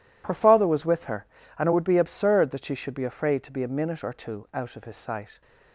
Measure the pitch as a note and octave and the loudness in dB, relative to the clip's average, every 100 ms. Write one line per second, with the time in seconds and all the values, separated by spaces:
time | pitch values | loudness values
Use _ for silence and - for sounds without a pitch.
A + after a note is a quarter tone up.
0 | _ _ - F3+ A3 A3 F#3+ D3+ D#3+ E3+ | _ _ -8 4 6 6 6 0 0 -2
1 | - G#2+ - _ - - D#3 E3+ E3+ F3 | -2 -8 -8 _ -20 -2 0 2 4 2
2 | E3 - G3+ G#3 C#3+ C3+ - C#3 - B2+ | 2 0 2 4 2 -2 -6 -6 -6 -6
3 | B2+ - D3+ C#3 - C#3 B2 C3+ D#3+ D#3+ | -6 -2 0 0 -2 -6 -4 -2 -4 -4
4 | G#2 B2 - G#2+ - C3+ B2 A2 A2+ - | -8 -8 -10 -10 -8 -10 -10 -12 -12 -10
5 | - A2 G#2+ - _ _ _ | -8 -8 -10 -20 _ _ _